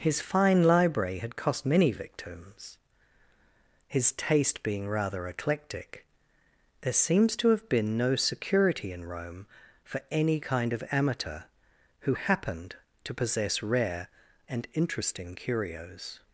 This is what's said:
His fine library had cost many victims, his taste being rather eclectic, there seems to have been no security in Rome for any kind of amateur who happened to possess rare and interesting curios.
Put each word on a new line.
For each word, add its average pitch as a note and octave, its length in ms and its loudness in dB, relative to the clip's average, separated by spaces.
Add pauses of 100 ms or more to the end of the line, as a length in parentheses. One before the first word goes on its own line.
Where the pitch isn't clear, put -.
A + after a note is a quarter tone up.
His D#3 180 2
fine F#3+ 460 4
library D#3 560 4
had A#2 160 -8
cost - 320 -2
many D3+ 260 4
victims, - 840 -14 (1080)
his B2+ 240 0
taste - 500 0
being G2+ 260 -4
rather G2 400 -2
eclectic, - 800 -6 (760)
there B2 120 -4
seems G#3+ 440 4
to A#3 100 2
have A3 200 2
been A2 300 2
no B2+ 180 2
security F#3 760 0
in F2 140 -10
Rome F2 420 -10 (360)
for - 160 -6 (120)
any D#3 280 2
kind A#2+ 320 0
of A2+ 200 -4
amateur B2 540 -2 (560)
who C3+ 120 0
happened F#2 640 -2 (300)
to - 80 -8
possess A2 500 -2
rare G#2 460 -2 (400)
and A#2+ 240 -6
interesting F#2+ 600 -4
curios. F2+ 880 -6 (140)